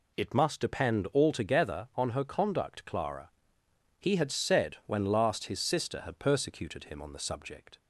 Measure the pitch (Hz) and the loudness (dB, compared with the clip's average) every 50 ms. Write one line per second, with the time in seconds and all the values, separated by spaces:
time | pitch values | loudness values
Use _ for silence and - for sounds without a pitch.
0 | _ _ _ - 104 - - 120 156 147 - - - 117 - - 139 120 113 107 | _ _ _ -4 -4 0 4 2 2 2 2 -2 -4 -4 0 2 2 2 4 2
1 | 87 - - 139 151 160 - - 107 90 131 160 165 101 76 87 104 - _ - | 0 2 4 4 4 4 4 0 0 2 4 2 4 2 -2 -6 -8 -6 _ -2
2 | 127 123 107 135 139 - - - 196 214 185 139 - - - - - - - 95 | -2 0 0 -2 -4 -2 0 0 0 2 0 -2 -2 -4 -8 -16 -12 -6 -4 -2
3 | 78 71 69 67 71 - _ _ _ _ _ _ _ _ _ _ _ _ _ _ | -2 -2 -4 -8 -12 -16 _ _ _ _ _ _ _ _ _ _ _ _ _ _
4 | - 180 202 175 151 139 - - - - 190 156 92 76 - - _ - 110 104 | 0 0 2 2 2 0 -2 -4 2 4 4 4 4 2 -6 -14 _ -2 0 0
5 | 101 98 104 110 113 110 107 - - - 101 - - - - 165 - - - 78 | 2 4 4 4 4 2 0 -2 -6 -6 -6 -4 -2 0 0 -2 -2 -4 -8 -8
6 | - 87 87 _ - 139 143 135 - - - - - 80 - - - - 78 71 | -10 -10 -12 _ 2 2 2 2 0 -6 -8 -8 -10 -10 -8 -14 -12 -12 -12 -10
7 | 73 73 71 69 - - 80 76 73 - 73 73 _ - - _ _ | -10 -12 -10 -10 -6 -6 -6 -8 -8 -14 -14 -14 _ -20 -20 _ _